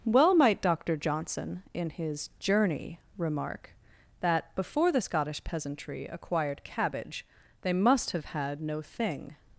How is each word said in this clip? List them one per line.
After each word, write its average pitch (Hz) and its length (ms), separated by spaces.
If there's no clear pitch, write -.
Well 269 280
might 277 300
Doctor 151 340
Johnson, 156 640
in 170 160
his" 156 380
Journey." 196 600
remark, 151 580
that 165 360
before 311 360
the 277 100
Scottish 151 460
peasantry 143 680
acquired 156 540
cabbage, 147 600
they 180 120
must 214 380
have 160 160
had 143 340
no 156 200
thing. 156 560